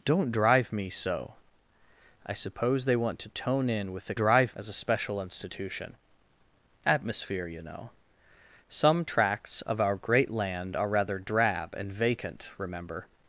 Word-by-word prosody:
"Don't 150 -3 +2
drive 115 +2 +5
me 100 -3 -4
so! - - -2 0.9
I - - -5
suppose 130 +2 0
they 125 -2 +4
want 115 -2 -2
to 105 - -5
tone 130 +3 0
in 100 -4 -2
with 95 - -10
the - - -5
drive 115 +3 +5
as 95 +3 -6
a - - -6
special 105 -1 0
institution. 95 +1 -7 0.9
'Atmosphere,' 90 -3 +1
you 85 0 -11
know. 80 -3 -13 0.8
Some 155 +3 +4
tracts - - +1
of - - -4
our 100 0 +2
great 120 +7 +3
land 95 -4 -4
are 105 - 0
rather 100 -1 0
drab 110 0 +1
and 100 0 -7
vacant, 115 +4 -2
remember. 85 -3 -8
105 Hz, 150 wpm, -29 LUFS, 95-120 Hz, 0.9 s, drive